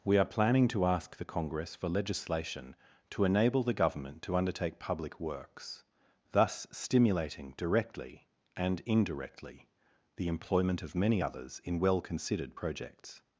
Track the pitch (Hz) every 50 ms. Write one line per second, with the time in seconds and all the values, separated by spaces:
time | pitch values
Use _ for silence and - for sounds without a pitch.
0 | _ 98 101 98 95 95 - 110 107 113 127 131 127 113 - 104 90 90 90 87
1 | - - - - - - - 87 80 73 73 78 82 - - - - 87 87 98
2 | - - 95 - - - 82 80 78 - - 73 64 65 - _ _ - _ _
3 | _ _ - - 98 92 95 101 113 123 120 135 120 120 110 - 92 78 - 73
4 | 69 69 71 85 - - 90 90 92 92 87 - 92 82 - _ - - 90 78
5 | 80 76 - - 85 78 73 67 67 - _ - - - - - _ _ _ _
6 | _ _ _ _ _ _ - 101 110 - - - - _ - - - - - 123
7 | 120 110 95 87 80 76 - - 71 67 67 - 90 85 92 110 104 - - -
8 | 64 65 - - _ _ _ _ _ _ _ - 90 92 92 87 - 120 110 110
9 | 104 90 78 69 65 - - - - 64 - - - _ _ _ _ _ _ _
10 | _ _ _ - 92 87 85 82 - - 98 92 92 92 90 85 90 76 - 90
11 | 98 110 117 95 85 - 67 65 64 62 - - _ 87 87 85 90 95 95 90
12 | - - 85 78 - - 110 87 73 67 - - - 80 73 - - - - _
13 | - - - - _ _ _